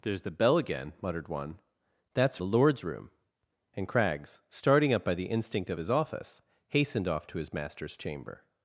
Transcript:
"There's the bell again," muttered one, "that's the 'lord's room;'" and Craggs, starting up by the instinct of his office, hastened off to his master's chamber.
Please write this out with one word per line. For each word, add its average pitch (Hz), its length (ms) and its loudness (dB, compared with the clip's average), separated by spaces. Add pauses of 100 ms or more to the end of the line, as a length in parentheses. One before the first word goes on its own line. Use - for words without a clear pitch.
"There's 101 220 -4
the 95 80 -6
bell 117 260 4
again," 78 420 -4
muttered 85 280 -4
one, 78 320 -6 (560)
"that's 131 220 2
the 90 100 -4
'lord's 123 380 4
room;'" 71 260 -8 (640)
and 95 140 -4
Craggs, 82 600 0
starting 147 440 4
up 107 120 2
by 90 120 2
the 90 100 -4
instinct 110 440 -2
of 85 100 -4
his 82 100 -6
office, - 540 -4 (260)
hastened 127 400 0
off 78 200 -2
to 90 100 -6
his 78 120 -6
master's 73 460 -6
chamber. - 480 -10 (200)